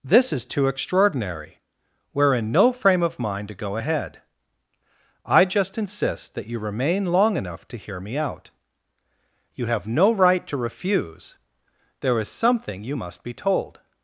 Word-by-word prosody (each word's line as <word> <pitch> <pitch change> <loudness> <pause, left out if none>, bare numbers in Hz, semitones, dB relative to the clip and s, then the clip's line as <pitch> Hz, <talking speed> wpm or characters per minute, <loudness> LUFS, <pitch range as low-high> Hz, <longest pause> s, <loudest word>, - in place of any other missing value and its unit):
"This 235 - +5
is 125 -4 -3
too 135 +2 0
extraordinary 135 - 0 0.5
We're 145 -1 +4
in 115 -3 -1
no 250 - +5
frame 195 -7 +3
of 170 - -2
mind 105 -3 -4
to - - -8
go 100 +1 -5
ahead" 145 +6 -3 1.0
"I - - +7
just 190 +2 0
insist 210 -2 -3
that - - -7
you 120 0 -5
remain 135 - -1
long 195 +5 +3
enough 90 - -6
to 120 - -8
hear 100 -3 -9
me 105 +9 -6
out. 150 -3 -4 1.0
You 120 - -4
have 115 -3 -2
no 175 - +4
right 185 -3 +4
to - - -4
refuse. 120 - -3 0.6
There 125 -3 +1
is 110 - -2
something 225 - 0
you 135 +6 -5
must 90 -10 -7
be 120 - -7
told." 195 +8 -2
135 Hz, 160 wpm, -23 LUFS, -, 1.0 s, I